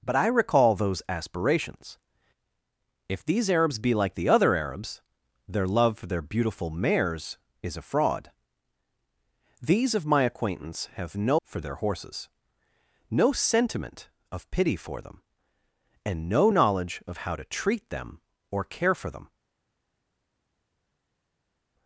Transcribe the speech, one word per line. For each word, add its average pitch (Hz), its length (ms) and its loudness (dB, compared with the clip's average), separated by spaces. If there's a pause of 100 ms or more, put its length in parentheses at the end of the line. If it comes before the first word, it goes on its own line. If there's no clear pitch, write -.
But 127 120 -2
I 147 120 4
recall 151 480 4
those 95 320 0
aspirations. 92 880 -4 (1080)
If 95 160 -6
these 202 260 0
Arabs 165 280 2
be 120 160 2
like 101 220 2
the 90 140 0
other 180 260 6
Arabs, 76 460 -6 (460)
their 95 200 0
love 113 320 2
for - 80 -12
their 87 140 -2
beautiful 104 480 -2
mares 90 680 -2 (240)
is 85 160 -8
a 78 40 -10
fraud. 139 500 -2 (1300)
These 214 320 2
of 175 140 -2
my 147 160 4
acquaintance 95 720 -4
have 87 200 -8
no 117 280 2
for - 160 -10
their 73 160 -8
horses, - 540 -6 (840)
no 190 220 4
sentiment - 760 -2 (220)
of - 200 -10
pity 165 260 2
for 67 240 -8
them, - 220 -18 (800)
and 82 240 -4
no 143 200 4
knowledge 107 600 2
of 87 100 -10
how 87 180 -4
to 76 100 -12
treat - 440 -4
them 64 320 -10 (300)
or 98 120 -4
care 180 300 -2
for - 160 -6
them. - 200 -14 (2500)